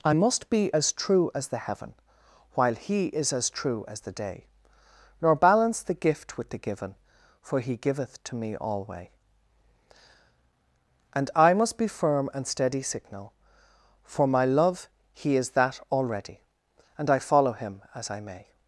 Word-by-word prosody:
I 155 -1 +4
must 210 +12 +3
be 210 -8 +1
as 155 -1 +4
true 185 -4 +2
as 140 -1 -4
the - - -5
Heaven - - -9 0.6
While 125 -3 +2
he 200 - -2
is 150 -2 0
as 125 -4 +1
true 120 -8 -4
as 105 0 -11
the - - -11
day, - - -9 0.8
Nor 160 -1 +6
balance 215 +8 +5
the 185 - -3
gift 160 -2 -2
with - - -9
the - - -8
given, - - -8 0.5
For 135 - -2
he 125 0 -5
giveth 135 +1 -4
to 125 - -9
me 110 -3 -6
alway. 95 -5 -7 2.0
And 140 -1 -1
I 165 +2 +9
must 225 +3 +1
be 225 - +1
firm 150 -9 0
and 135 -1 -6
steady; 135 0 -1
signal 105 -4 -8 0.7
For 145 - +1
my 130 -1 +3
Love, 160 +8 +2 0.3
he 145 -2 0
is 130 -1 0
that 130 0 +2
already, 125 -7 -3 0.6
And 150 -1 -3
I 135 -1 +5
follow 140 -3 +4
him 105 -3 -11
as 115 -4 -8
I 100 0 -7
may. 95 -3 -16
135 Hz, 165 wpm, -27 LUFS, 120-160 Hz, 2.0 s, I